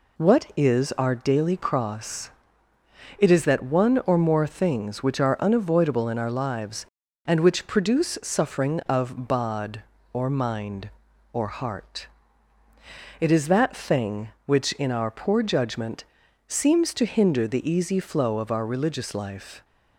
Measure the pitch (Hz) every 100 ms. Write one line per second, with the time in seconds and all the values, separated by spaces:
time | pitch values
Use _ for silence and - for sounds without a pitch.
0 | _ - 165 277 - - 143 120 139 -
1 | 127 120 143 139 160 185 - 139 110 107
2 | - - - _ _ _ _ _ _ -
3 | - - 196 175 147 135 127 160 220 262
4 | - 170 165 156 151 - 185 120 101 104
5 | 131 131 135 131 190 233 180 165 160 120
6 | 117 117 117 123 139 120 107 110 - _
7 | _ _ - 165 175 170 - 214 185 262
8 | 349 - - - 151 - 135 160 - 131
9 | 123 127 127 127 117 107 104 107 - _
10 | _ 123 127 139 123 110 104 101 104 -
11 | _ _ _ 120 104 - 127 98 - -
12 | - _ _ _ _ _ _ _ - -
13 | - - 156 160 143 190 254 - - 147
14 | 104 104 113 _ - 139 - - 139 120
15 | 113 - - 220 214 156 117 - 113 -
16 | - _ _ _ _ - 285 339 330 -
17 | 233 - 196 131 113 127 147 175 170 190
18 | - 156 123 110 110 113 113 127 156 135
19 | - 104 101 95 - - _ _ _